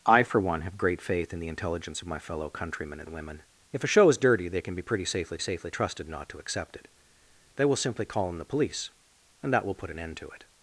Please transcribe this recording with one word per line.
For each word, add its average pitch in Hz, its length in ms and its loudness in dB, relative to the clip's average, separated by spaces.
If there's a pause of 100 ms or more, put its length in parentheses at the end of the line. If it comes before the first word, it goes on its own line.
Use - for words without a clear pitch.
I 117 180 8
for 117 180 4
one 85 200 0
have 90 160 -8
great 90 240 0
faith 87 300 -2
in 90 80 -6
the 82 80 -6
intelligence 82 540 -6
of 90 60 -12
my 80 100 -6
fellow 78 320 -6
countrymen 78 500 -8
and 78 100 -14
women. 78 340 -10 (280)
If 139 120 -6
a 147 40 -2
show 208 220 10
is 135 80 6
dirty 110 320 4
they 90 120 0
can 92 120 -8
be 90 80 -4
pretty 95 240 -2
safely 85 340 -4
safely 85 320 -6
trusted 87 400 -4
not 73 200 -10
to 78 100 -14
accept - 360 -8
it. - 120 -18 (680)
They 139 100 2
will 139 100 6
simply 120 300 -2
call 95 240 -2
in 85 100 -6
the 80 60 -8
police, - 440 -2 (540)
and 139 100 0
that 107 120 2
will 98 100 -4
put - 160 -12
an 78 80 -10
end 82 180 -8
to 76 120 -14
it." - 160 -20 (160)